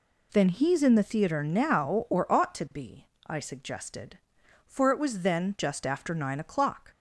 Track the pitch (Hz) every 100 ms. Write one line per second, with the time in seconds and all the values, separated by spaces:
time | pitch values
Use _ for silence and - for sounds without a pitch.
0 | _ _ _ 208 185 175 320 349 277 226
1 | 196 220 190 156 147 185 311 190 139 202
2 | - 175 160 254 359 - 151 147 120 139
3 | _ _ - 156 - 135 - 113 - -
4 | 117 - _ _ _ _ _ - 262 262
5 | 294 208 180 170 185 202 147 - 131 139
6 | - 165 135 139 - - 277 - - _